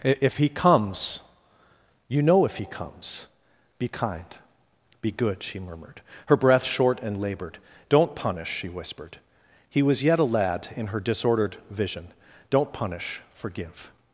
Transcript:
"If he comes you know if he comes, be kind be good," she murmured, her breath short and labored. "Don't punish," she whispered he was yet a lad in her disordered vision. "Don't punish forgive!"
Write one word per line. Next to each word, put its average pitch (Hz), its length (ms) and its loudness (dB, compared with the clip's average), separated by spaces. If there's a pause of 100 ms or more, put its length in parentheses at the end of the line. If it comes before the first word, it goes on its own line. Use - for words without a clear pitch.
"If 135 340 2
he 143 120 2
comes 107 680 2 (880)
you 139 140 0
know 175 220 6
if - 140 -2
he 98 100 -6
comes, - 640 -10 (500)
be 123 100 -2
kind 92 380 -6 (760)
be 110 100 -2
good," 101 320 -2
she - 160 -10
murmured, 85 420 -16 (240)
her 147 100 8
breath 131 280 4
short 127 380 2
and 101 200 -6
labored. 95 360 -8 (300)
"Don't 147 280 4
punish," 90 340 -6
she - 200 -8
whispered 82 500 -12 (500)
he 143 140 2
was 135 200 2
yet 165 160 4
a 160 40 4
lad 101 520 0
in 110 120 -6
her 104 120 -6
disordered 110 580 0 (120)
vision. 95 380 -6 (420)
"Don't 143 240 0
punish - 480 -8 (120)
forgive!" - 580 -12 (220)